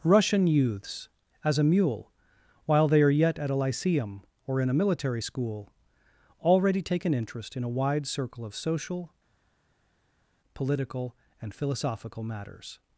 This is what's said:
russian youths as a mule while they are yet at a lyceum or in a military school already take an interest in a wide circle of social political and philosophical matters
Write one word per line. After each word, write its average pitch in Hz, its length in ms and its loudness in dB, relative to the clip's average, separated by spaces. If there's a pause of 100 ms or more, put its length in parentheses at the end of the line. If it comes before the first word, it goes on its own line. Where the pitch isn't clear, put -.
russian 196 440 6
youths 131 640 0 (340)
as 151 160 0
a 147 40 4
mule 151 480 2 (540)
while 156 220 4
they 151 160 6
are 143 80 6
yet 160 260 2
at 143 140 -4
a 139 40 -2
lyceum 131 680 -2 (240)
or 135 120 -2
in 131 80 0
a 127 60 0
military 143 480 0
school 110 540 -8 (680)
already 185 400 4
take 180 220 -2
an 165 100 2
interest 117 440 -6
in 123 80 -4
a 120 40 -4
wide 135 380 -2
circle 117 380 -6
of 107 100 -12
social 165 560 -4 (1400)
political 131 640 -4 (240)
and 107 120 -8
philosophical 123 680 -4
matters 104 560 -10 (180)